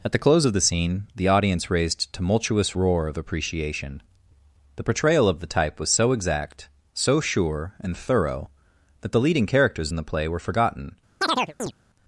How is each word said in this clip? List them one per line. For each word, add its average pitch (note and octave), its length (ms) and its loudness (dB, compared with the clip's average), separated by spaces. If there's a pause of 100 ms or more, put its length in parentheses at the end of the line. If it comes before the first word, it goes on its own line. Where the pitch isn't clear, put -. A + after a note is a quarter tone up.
At G#2+ 100 -2
the - 60 0
close D3 280 4
of A2+ 80 2
the F#2+ 80 2
scene F2 520 0
the F2+ 140 0
audience F#2+ 420 2
raised E2+ 440 -2
tumultuous G2+ 640 0
roar F2+ 320 2
of D#2 100 -6
appreciation. D2+ 840 -6 (760)
The - 80 -10
portrayal D3 440 2
of D#2 120 0
the D2+ 80 -12
type D#2 320 -2
was D#2 100 -4
so A#2 220 2
exact, E2 560 -4 (260)
so C#3+ 260 0
sure E2 600 -2
and F2 160 -6
thorough, D2 540 -2 (500)
that - 120 -6
the A#2 80 4
leading C#3+ 260 2
characters G2+ 460 2
in E2 60 -4
the D#2 80 -4
play D#2 240 -2
were E2+ 120 -4
forgotten. F2 560 -4 (1120)